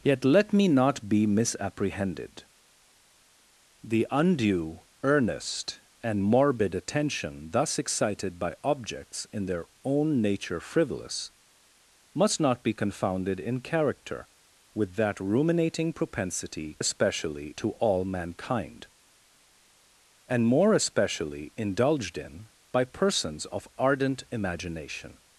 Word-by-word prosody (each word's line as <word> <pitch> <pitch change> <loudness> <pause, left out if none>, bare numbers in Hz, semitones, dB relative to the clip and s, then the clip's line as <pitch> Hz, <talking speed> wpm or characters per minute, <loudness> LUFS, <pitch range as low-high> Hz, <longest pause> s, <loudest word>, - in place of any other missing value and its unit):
Yet 135 -1 +2
let 205 +11 +6
me 200 -1 +6
not 135 - +4
be 105 +1 +4
misapprehended. 100 -4 -2 1.4
The 115 +1 +1
undue, 105 - +2 0.2
earnest, 135 -4 +1 0.2
and 110 -4 -1
morbid 120 -1 +4
attention 90 - -3
thus - - +2
excited 90 -3 -1
by - - -4
objects - - -4
in 105 -3 -5
their 90 -3 -4 0.2
own 145 0 +2
nature 100 -2 -1
frivolous, - - -2 0.8
must 210 +1 +3
not 125 -5 +2
be 115 - +1
confounded 95 -2 -2
in 120 +6 -4
character 160 +3 -2 0.5
with 105 -4 -2
that 105 -1 0
ruminating 160 - +1
propensity 90 - -5
especially 75 0 -1
to - - -2
all 90 0 +1
mankind, 90 -2 -6 1.4
and 120 -2 +2
more 180 - +6
especially 75 0 0
indulged 115 - 0
in 110 - -12 0.3
by 125 0 +3
persons 125 - 0
of - - -9
ardent 135 -1 +2
imagination. 85 - -7
110 Hz, 105 wpm, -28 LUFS, 95-140 Hz, 1.4 s, let